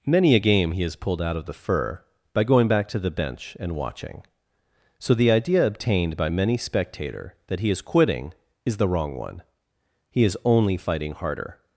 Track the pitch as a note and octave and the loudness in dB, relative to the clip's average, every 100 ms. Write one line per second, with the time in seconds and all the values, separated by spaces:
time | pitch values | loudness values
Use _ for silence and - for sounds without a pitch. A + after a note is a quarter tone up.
0 | - F3 F3 A2+ G#2+ G2+ E2+ F2 E2+ - | 2 4 6 6 4 2 2 -2 -4 -4
1 | - E2+ E2 E2 D2 - - F2 A1 F#2+ | -4 -2 -2 -4 -8 -10 -2 -2 -2 -8
2 | _ _ _ - A2+ B2+ A2+ G#2 G2 A2 | _ _ _ -2 4 4 4 2 0 -4
3 | F2+ D#2+ D2 A#1+ - - F2+ D#2 B1 - | -4 -4 -6 -6 -14 -10 -6 -6 -6 -8
4 | - - - _ _ _ _ _ _ _ | -14 -14 -20 _ _ _ _ _ _ _
5 | - A#2 A#2+ A2+ A#2 F3+ B2 G#2+ - F#2+ | 0 4 4 4 2 0 0 -2 -2 0
6 | E2+ D#2+ D#2+ F2 G2+ A#2+ - G#2 F2+ - | 0 -2 -2 0 0 -2 -2 -4 -4 -8
7 | D2 G1+ G1+ _ _ F#2 G#2+ F#2 - E3 | -10 -10 -16 _ _ -4 -2 -2 0 2
8 | C#3+ C2 C#2+ - _ _ - G#2 G2 F2 | 2 0 -8 -16 _ _ -6 -2 0 0
9 | D2+ C2 G1+ F2 _ _ _ _ _ _ | -2 -8 -12 -14 _ _ _ _ _ _
10 | _ B2 G#2+ - A#2+ A#2 G#2 F#2 - D#2+ | _ 2 2 2 2 4 4 0 -2 -4
11 | D2+ D2 D#2+ D2 G1+ - _ | -4 -6 -6 -6 -10 -14 _